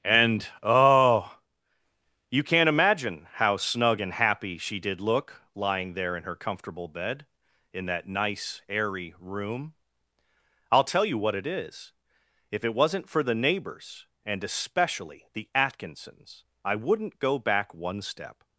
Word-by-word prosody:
And 115 0 +6 0.2
oh! 130 -2 +7 1.0
you 140 +3 +1
can't 165 +1 +6
imagine 150 - +2
how 100 -1 +2
snug 115 0 +2
and 95 -3 -5
happy 105 -6 +1
she 100 +4 -5
did 95 -1 -4
look, 110 +3 -2
lying 95 -3 -3
there 90 -2 -3
in 85 - -9
her 85 -2 -8
comfortable 85 +1 -8
bed, 75 - -7 0.5
in 95 -1 -7
that 90 0 -4
nice, 100 +1 -3
airy 95 -5 -3
room. 105 - -8 1.0
I'll - - +7
tell - - +1
you - - -1
what 110 -1 -1
it 100 - -7
is, - - -7 0.6
if 105 +2 -5
it 115 -1 -1
wasn't 165 - +1
for 155 -1 +1
the 120 - 0
neighbors, 145 +12 -2 0.2
and - - -4
especially - - -2
the 110 -1 -9
Atkinsons, 135 - -3 0.2
I 100 +1 0
wouldn't 210 - -2
go 135 +1 +1
back 100 -5 0
one 90 +4 -7
step." - - -10
105 Hz, 145 wpm, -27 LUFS, 95-125 Hz, 1.0 s, oh